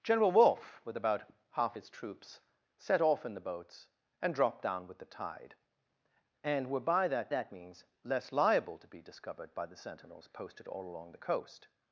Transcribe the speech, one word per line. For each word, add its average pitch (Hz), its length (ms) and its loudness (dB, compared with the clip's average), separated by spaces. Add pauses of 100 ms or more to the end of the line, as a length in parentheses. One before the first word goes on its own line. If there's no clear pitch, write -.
General 220 280 4
Wolfe 190 520 6
with 113 140 -8
about 107 340 0 (200)
half 117 240 0
his 104 160 -12
troops - 500 -12 (380)
set 180 240 0
off 156 240 2
in 113 100 -6
the 95 60 -8
boats, 87 480 -10 (320)
and 175 120 -2
dropped 131 300 0
down 92 240 -2
with 90 120 -16
the - 60 -14
tide, 80 500 -10 (880)
and 143 260 -2
were 135 100 -2
by 175 300 2
that 123 240 -2
that 127 220 -4
means 90 340 -16 (180)
less 123 280 -2
liable 147 480 2
to - 80 -20
be 85 140 -16
discovered 85 520 -12
by 87 120 -4
the 87 100 -18
sentinels 85 520 -16
posted - 400 -14
all 95 160 -8
along 85 280 -12
the 82 60 -20
coast. - 500 -6 (240)